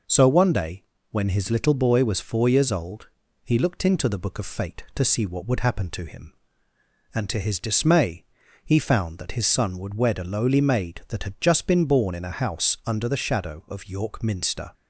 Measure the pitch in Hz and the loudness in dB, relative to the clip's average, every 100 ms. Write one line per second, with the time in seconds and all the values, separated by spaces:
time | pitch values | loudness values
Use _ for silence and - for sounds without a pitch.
0 | - - 131 156 190 113 82 95 _ _ | 0 4 6 6 4 2 -2 -8 _ _
1 | _ 110 101 98 98 117 - 139 127 120 | _ -2 0 0 0 0 2 2 4 4
2 | 123 95 - 113 120 131 135 95 85 104 | 2 0 -2 0 4 4 2 -2 -6 -14
3 | - _ _ _ - 120 170 - 185 190 | -18 _ _ _ -2 0 0 0 0 2
4 | 120 98 92 - - - 87 - - - | 0 -2 -6 -6 -8 -6 -6 -8 -12 -2
5 | 127 - 101 87 98 123 123 - 90 - | 0 0 -2 -4 -4 0 0 0 -4 -6
6 | 85 82 82 _ _ _ _ _ _ _ | -10 -12 -18 _ _ _ _ _ _ _
7 | _ 113 104 110 101 95 110 - 156 170 | _ -6 -2 -2 -2 -4 -2 0 4 4
8 | 101 82 _ _ _ _ - 151 - 120 | 2 -4 _ _ _ _ 2 2 4 0
9 | 85 82 - 117 - - 104 90 98 104 | 0 -8 -8 -4 -2 0 0 -2 -8 0
10 | 120 95 90 104 123 139 143 120 85 - | 0 0 -4 -2 2 4 4 2 -2 -10
11 | - - - - 170 160 - 180 147 139 | -10 -6 -6 0 2 2 2 2 4 2
12 | 98 87 90 90 123 82 - - - 110 | 2 -4 -8 -4 -4 -2 -4 -4 -4 -2
13 | 120 135 - 120 85 78 - 98 - 95 | -2 -4 -2 -2 -4 -12 -10 -12 -8 -6
14 | 107 - 110 95 - - 78 _ | -6 -2 -2 -2 -4 -6 -10 _